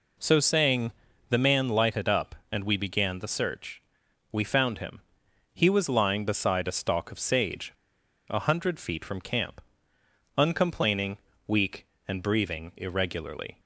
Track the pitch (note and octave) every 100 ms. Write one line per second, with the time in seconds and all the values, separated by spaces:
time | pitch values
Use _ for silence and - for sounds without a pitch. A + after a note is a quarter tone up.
0 | _ _ - D#3 - D#3 D3 B2+ A#2 -
1 | _ _ _ B2 C3+ C#3 C3 A2 A2+ A2
2 | G2 G2 C#2+ - _ G#2+ G2+ G2+ G2 G2+
3 | G2 F2+ G#2+ - G#2+ - - - _ _
4 | _ _ _ A2 G#2+ C3+ B2+ G2+ G2 -
5 | _ _ _ _ _ - F3 G3+ E3 A#2+
6 | G2+ G2+ G#2 G2+ G#2+ F#2 F2+ - - E2+
7 | - - - C3 F#2+ - - _ _ _
8 | _ _ _ G#2 - E3 F#3 D#3+ - D#2+
9 | - F#2+ - A#2+ F#2 - _ _ _ _
10 | _ _ _ - D#3 E3+ F3+ - G#2+ G2+
11 | G2 G2 _ _ - G#2+ G2 - _ _
12 | - F#2+ G2 A2 G2 D#2+ D#2+ - F#2 F#2
13 | F#2 E2+ D#2 D2+ - -